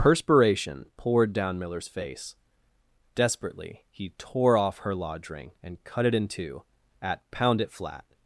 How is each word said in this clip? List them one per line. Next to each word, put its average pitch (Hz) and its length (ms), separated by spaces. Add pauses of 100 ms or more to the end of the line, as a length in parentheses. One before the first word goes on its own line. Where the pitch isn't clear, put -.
Perspiration 117 960
poured 117 360
down 95 260
Miller's 87 300
face. - 480 (800)
Desperately, 90 720
he 95 300
tore 127 360
off 101 260
her 98 140
lodge 82 360
ring 71 220 (100)
and 87 220
cut - 200
it 117 100
in 104 140
two 76 360 (360)
at 92 300
pound 120 320
it 82 100
flat. 76 320 (220)